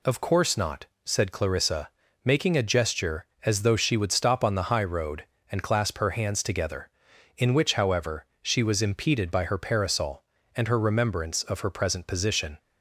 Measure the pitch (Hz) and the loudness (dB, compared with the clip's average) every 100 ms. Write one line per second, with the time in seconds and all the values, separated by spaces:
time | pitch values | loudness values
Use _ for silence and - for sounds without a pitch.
0 | - 120 - 170 170 - 85 69 - _ | -2 -4 2 2 2 0 -2 -4 -14 _
1 | - - 98 - 101 92 - 78 71 _ | -4 0 0 0 0 2 0 -2 -6 _
2 | _ _ 123 147 185 160 107 123 110 - | _ _ 0 2 2 0 2 2 2 0
3 | 87 80 - _ - 104 113 110 - 110 | -4 -4 -10 _ -2 2 2 2 2 0
4 | 104 - 123 123 110 98 85 117 95 85 | 0 2 2 2 2 0 0 0 0 -2
5 | 78 78 - _ _ 98 - 107 104 - | -4 -6 -12 _ _ -8 0 0 0 -2
6 | 104 110 107 101 - 90 82 - - _ | -2 0 -2 -2 -2 -2 -4 -6 -14 _
7 | _ - _ - 123 135 156 - 98 90 | _ -20 _ 0 2 4 2 2 2 2
8 | 80 78 _ _ - - 110 98 104 98 | -2 -10 _ _ -2 0 2 2 0 0
9 | - 131 87 92 87 98 - 113 95 - | 0 0 0 -2 -2 -4 0 0 0 -2
10 | 73 71 _ _ _ - 113 120 107 110 | -2 -6 _ _ _ -4 0 2 2 2
11 | 120 92 82 - - 101 101 - 95 90 | 2 -2 -4 -4 -4 -4 -4 0 -2 -2
12 | - 90 104 98 78 73 _ _ | -4 -2 0 -2 -6 -12 _ _